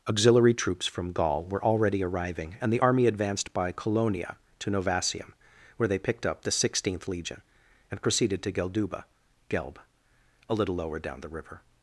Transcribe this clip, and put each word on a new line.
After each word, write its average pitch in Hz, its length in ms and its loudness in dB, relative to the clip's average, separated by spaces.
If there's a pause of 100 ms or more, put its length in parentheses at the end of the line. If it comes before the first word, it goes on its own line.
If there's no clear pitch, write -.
Auxiliary 117 460 8
troops - 320 -4
from 90 240 -6
Gaul 80 320 0
were 95 200 -4
already 110 400 2
arriving, 87 560 -4
and 110 140 0
the 120 60 0
army 127 280 4
advanced 101 480 0
by 90 200 -2
Colonia 107 640 -2 (240)
to 104 100 -4
Novassium, 90 640 -2 (420)
where 113 140 0
they 95 100 0
picked - 260 -4
up 80 180 -2
the 104 100 -4
sixteenth - 560 -2
legion, 87 320 -8 (500)
and 101 100 -10
proceeded 104 420 0
to 98 100 -4
Gelduba 92 500 -2 (460)
(Gelb), 76 280 -6 (720)
a 113 60 0
little 98 220 0
lower 80 240 -4
down 71 180 -8
the 78 160 -12
river. 80 280 -14 (200)